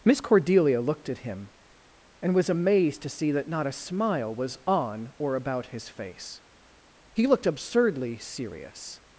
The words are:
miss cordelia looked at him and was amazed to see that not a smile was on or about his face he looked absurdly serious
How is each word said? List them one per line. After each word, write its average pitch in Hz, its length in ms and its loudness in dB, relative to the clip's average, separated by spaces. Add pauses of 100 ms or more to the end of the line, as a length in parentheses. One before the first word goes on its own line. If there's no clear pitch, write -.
miss 247 180 4
cordelia 160 600 4
looked 143 280 -2
at 123 100 -6
him 101 320 -10 (720)
and 180 140 0
was 185 140 4
amazed 175 520 2
to 143 80 -8
see 151 220 0
that 143 160 0
not 156 200 -2
a 135 40 -2
smile 175 640 -2
was 123 320 -4
on 123 520 -2
or 139 180 -2
about 127 320 -4
his - 220 -12
face - 520 -14 (720)
he 226 140 2
looked 269 180 4
absurdly 147 720 0
serious - 840 -12 (160)